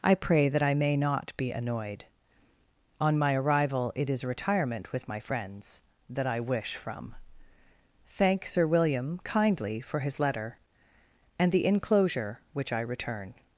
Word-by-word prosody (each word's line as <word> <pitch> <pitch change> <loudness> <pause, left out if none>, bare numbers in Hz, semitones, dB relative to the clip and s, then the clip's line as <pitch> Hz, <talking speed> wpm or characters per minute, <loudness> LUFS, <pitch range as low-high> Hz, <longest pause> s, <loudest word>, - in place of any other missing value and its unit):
I 195 - +7
pray 160 -6 +4
that 150 +1 +2
I 140 0 +4
may 145 0 +2
not 140 -1 -1
be 130 -2 -2
annoyed, 115 -4 -5 0.9
on 155 0 +3
my 145 -2 +3
arrival: 135 -3 +2
it 140 +1 -2
is 135 -2 0
retirement 130 - -1
with 130 0 -5
my 105 - -6
friends, 105 -4 -5 0.3
that 130 +2 -3
I 120 -3 -1
wish 120 -2 -2
from. - - -10 0.9
Thank 190 -1 +2
Sir 175 -2 +3
William, 160 -1 +2
kindly, 180 - +1
for 150 +3 -4
his 145 0 -1
letter; 120 -6 -1 0.8
and 180 +1 +4
the 185 - +4
inclosure, 185 - +2
which 135 -3 -4
I 115 - 0
return. 115 -4 -6
140 Hz, 150 wpm, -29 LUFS, 120-155 Hz, 0.9 s, I